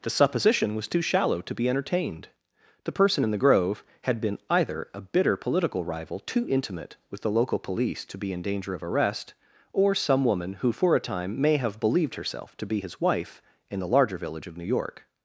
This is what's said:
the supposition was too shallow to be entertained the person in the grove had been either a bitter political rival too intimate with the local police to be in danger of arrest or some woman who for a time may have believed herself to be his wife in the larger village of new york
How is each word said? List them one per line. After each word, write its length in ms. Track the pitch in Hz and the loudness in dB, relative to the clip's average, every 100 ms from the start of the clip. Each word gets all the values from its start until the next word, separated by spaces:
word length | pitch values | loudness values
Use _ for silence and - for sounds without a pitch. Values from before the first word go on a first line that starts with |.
the 60 | 117 | -4
supposition 640 | - 139 117 208 240 107 | 4 4 6 4 4 0
was 140 | 110 - | -2 -2
too 140 | 170 | -2
shallow 400 | 165 185 190 87 | 2 0 2 0
to 140 | - | -2
be 140 | 107 123 | -2 0
entertained 600 | 131 135 180 139 80 - _ _ _ _ _ | 0 0 -2 -2 -6 -14 _ _ _ _ _
the 60 | - | -8
person 320 | - 196 156 | 2 4 4
in 100 | 110 | 2
the 60 | 107 | 4
grove 460 | 135 110 90 104 _ _ | 6 6 4 -4 _ _
had 180 | - 117 | -2 0
been 180 | 107 101 _ | -2 -4 _
either 400 | 175 139 80 - | 0 0 -4 -6
a 80 | 101 | -10
bitter 340 | 101 180 156 | -2 2 2
political 480 | 98 - 165 180 95 | 2 0 0 0 -2
rival 380 | 85 80 80 90 | -4 -6 -6 -8
too 260 | - 240 240 | -2 -2 2
intimate 480 | 135 131 87 - - _ | 0 0 -8 -10 -16 _
with 120 | 101 | -6
the 100 | 110 | 0
local 260 | 110 120 107 | 0 2 -2
police 480 | - 95 120 76 - | -2 -2 -2 -4 -10
to 120 | 95 | -8
be 140 | 98 | -4
in 120 | 90 | -4
danger 320 | 95 101 95 87 | -4 -4 -4 -6
of 80 | |
arrest 500 | 85 123 110 104 - _ _ _ _ | -4 0 0 -2 -14 _ _ _ _
or 240 | - 196 - | 0 2 0
some 280 | - 135 | 2 2
woman 300 | 131 92 87 | 4 0 -4
who 180 | 98 127 | -2 -2
for 220 | - 180 | 2 2
a 60 | 143 | 2
time 420 | - 95 90 117 | 0 -4 -4 0
may 140 | 147 147 | 2 2
have 240 | 123 104 | 0 0
believed 340 | 110 156 151 | 0 2 0
herself 420 | - 87 58 - - | -4 -8 -8 -12 -10
to 80 | 101 | -4
be 140 | 107 | -2
his 220 | 92 - | -4 -2
wife 420 | 175 104 85 - _ _ _ | 0 0 -4 -14 _ _ _
in 100 | 98 | -6
the 80 | 90 | 2
larger 300 | 127 123 90 | 4 4 0
village 300 | 82 80 90 | -6 -6 -10
of 100 | 82 | -8
new 80 | 87 | -2
york 400 | 120 80 - _ _ | -2 -2 -10 _ _